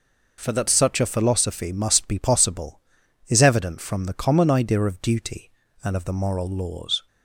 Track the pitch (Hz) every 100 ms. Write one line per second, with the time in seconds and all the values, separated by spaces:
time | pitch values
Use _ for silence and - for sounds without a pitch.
0 | _ _ _ - - 110 107 - 135 -
1 | 123 113 120 120 - - 87 92 107 -
2 | - 101 - 123 - 87 73 - _ _
3 | _ _ - 117 139 117 92 80 - 98
4 | 95 - - 156 165 131 110 107 104 90
5 | - 113 - - - _ _ _ 101 95
6 | 90 95 98 92 90 95 90 85 82 -
7 | _ _